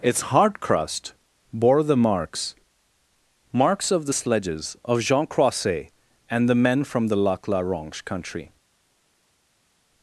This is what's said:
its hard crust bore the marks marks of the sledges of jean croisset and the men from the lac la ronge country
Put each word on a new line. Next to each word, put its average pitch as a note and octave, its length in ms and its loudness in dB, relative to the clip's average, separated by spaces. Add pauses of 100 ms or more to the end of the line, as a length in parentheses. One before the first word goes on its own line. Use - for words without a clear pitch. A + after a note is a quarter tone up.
its B2 180 0 (100)
hard G3+ 280 4
crust - 540 -2 (400)
bore B2 300 4
the D3 140 2
marks G#2 580 -2 (960)
marks D#3 400 2
of E3 140 0
the C#3 80 -2
sledges G2+ 760 -4
of A#2+ 160 0
jean C3+ 240 0
croisset A2 640 0 (400)
and A#2+ 180 0
the A#2+ 80 4
men B2+ 300 2
from A2+ 240 -2
the G#2+ 80 0
lac G2+ 320 0
la G2 140 0
ronge D#2+ 420 -6
country E2 480 -10 (1500)